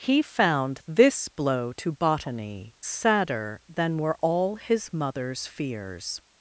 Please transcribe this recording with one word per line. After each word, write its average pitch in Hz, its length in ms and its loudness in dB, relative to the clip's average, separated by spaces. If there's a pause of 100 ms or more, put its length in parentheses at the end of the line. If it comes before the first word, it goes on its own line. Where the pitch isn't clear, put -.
He 277 220 2
found 139 640 2
this 220 400 6
blow 127 480 -2
to - 160 -4
botany 117 800 -2 (120)
Sadder 131 760 0 (100)
than 165 280 0
were 156 240 0
all 175 340 0
his 220 380 -2
mother's 135 520 -4
fears. 104 760 -8 (200)